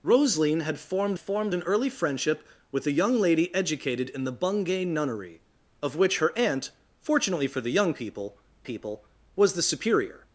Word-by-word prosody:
Roseline 165 - +4
had 155 0 -4
formed 185 +4 -2
formed 195 +3 -2
an 175 - -2
early 210 +9 +1
friendship 155 - -1 0.2
with 135 +2 -3
a 145 - +2
young 240 - +3
lady 175 -3 +3
educated 140 -8 -1
in 135 -1 -6
the 130 - -3
Bungay 185 +4 -1
nunnery, 115 - -4 0.4
of 145 0 -3
which 190 +2 +4
her 155 - +2
aunt, 145 - 0 0.3
fortunately 190 - +1
for 130 -1 -5
the 120 - -3
young 195 -6 +3
people 100 -4 -9 0.3
people, 105 -3 -9 0.3
was 200 0 +5
the 170 - -1
superior. 375 - +1
165 Hz, 170 wpm, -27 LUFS, 135-195 Hz, 0.4 s, was